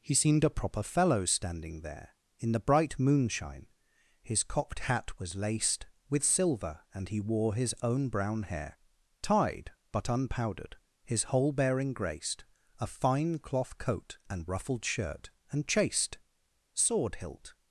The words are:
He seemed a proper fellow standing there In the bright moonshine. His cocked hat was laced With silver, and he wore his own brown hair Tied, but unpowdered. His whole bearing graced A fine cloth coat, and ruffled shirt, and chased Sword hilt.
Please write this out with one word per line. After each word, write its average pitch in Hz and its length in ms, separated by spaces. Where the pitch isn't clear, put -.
He 143 140
seemed 151 280
a 151 60
proper - 320
fellow 143 440
standing 82 560
there 76 340
In 113 140
the 113 60
bright 151 380
moonshine. 123 680
His - 200
cocked - 360
hat - 400
was 90 160
laced 107 500
With 143 140
silver, 110 580
and 95 160
he 104 100
wore 110 340
his 120 300
own 127 260
brown 107 340
hair 76 340
Tied, 190 500
but - 180
unpowdered. 120 680
His 117 180
whole 135 280
bearing 135 420
graced 82 500
A 110 80
fine 151 500
cloth - 400
coat, - 400
and 87 180
ruffled 95 360
shirt, - 460
and 143 160
chased - 500
Sword 160 420
hilt. - 380